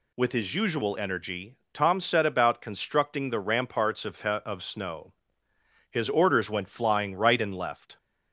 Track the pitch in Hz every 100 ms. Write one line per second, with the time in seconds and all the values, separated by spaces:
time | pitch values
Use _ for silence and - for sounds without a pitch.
0 | _ - 120 120 95 147 214 151 104 101
1 | 98 92 - 90 101 _ _ - 156 185
2 | - 170 156 127 120 117 - 101 - 151
3 | 143 147 135 113 98 117 123 - 107 104
4 | 107 - 107 104 - 95 - 107 95 78
5 | 78 _ _ _ _ _ _ _ _ 120
6 | 113 147 180 127 101 104 92 - 117 104
7 | 101 95 110 120 104 92 82 73 - -
8 | _ _ _